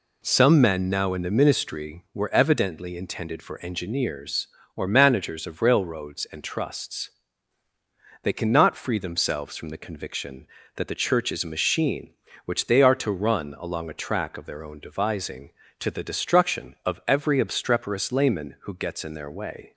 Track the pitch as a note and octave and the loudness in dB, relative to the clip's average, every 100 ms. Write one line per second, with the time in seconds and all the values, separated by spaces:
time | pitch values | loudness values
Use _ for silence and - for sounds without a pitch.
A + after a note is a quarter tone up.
0 | _ _ - - C3 D#3+ A#2 F#2 F#2 G2 | _ _ -4 6 8 8 8 4 0 0
1 | G2 F#2 F2+ G#2+ D3 C3 - D#2 D2+ D#2+ | 0 0 0 4 6 4 -2 -8 -8 -12
2 | _ G2+ G#2 A2 C#3+ D3 G2 D#2+ F2+ F2 | _ -6 0 2 4 2 0 -2 -8 -8
3 | F#2 - E2 D#2+ - - F2+ F2+ F2+ C3 | -8 -8 -8 -8 -8 -10 -6 -6 -4 -2
4 | A2+ C#2 C#2+ - - _ _ - F#2+ A#2 | -2 -4 -6 -6 -6 _ _ -4 2 6
5 | C#3 A2 - D#2+ F2+ D#2+ A#2 A#2 F2+ D#2+ | 6 4 -2 -8 -8 2 4 4 2 -6
6 | D2 D2 - D2+ - - F#2 - - - | -10 -10 -10 -10 -8 -6 -6 -8 -12 -12
7 | - _ _ _ _ _ _ _ _ _ | -12 _ _ _ _ _ _ _ _ _
8 | _ - G#2+ - A2 C3 F#3+ - - A2 | _ -4 -4 0 4 6 4 2 -2 -2
9 | F#2 E2 - D2+ C#2+ - D#2+ D#2 - D#2 | -2 -2 -2 -2 -4 -8 -8 -8 -10 -10
10 | D#2 - D2+ C2+ D2 - - - - F#2 | -8 -8 -10 -12 -18 -20 -18 -8 -6 -4
11 | - B2 - F2 E2 D#2 - - D#3 D2 | 0 0 0 -6 -6 -2 -2 2 0 -2
12 | C#2+ _ _ - - F2+ - B2 C3+ C3 | -8 _ _ -14 -6 -4 2 6 6 6
13 | - F#2 G#2+ G2+ D2 C#2+ F2 E2+ E2 - | -2 0 0 0 -2 -8 -6 -4 -6 -10
14 | - G2+ D#2 D2+ D#2 D2+ D#2 D2+ D2+ D2 | -4 -2 -2 -6 -10 -10 -12 -12 -10 -2
15 | G#2+ G#2+ - C2 C#2+ _ _ _ G#2+ F2+ | -2 -2 -6 -10 -14 _ _ _ -6 -4
16 | E2+ D#2+ - F3+ F3 - B1+ - F#2 F2+ | -6 -6 4 4 4 -4 -10 -6 -4 -4
17 | - C#3+ D3+ C#3 G2+ - - A#2+ - G2 | 0 0 2 2 2 -2 0 0 0 -6
18 | - B2+ C#3 F2 D2 - - F2+ F2+ - | -2 2 2 2 -6 -10 -12 -6 -6 -6
19 | D#2+ D#2 D2 E2+ G2+ - - | -8 -8 -8 -8 -8 -10 -16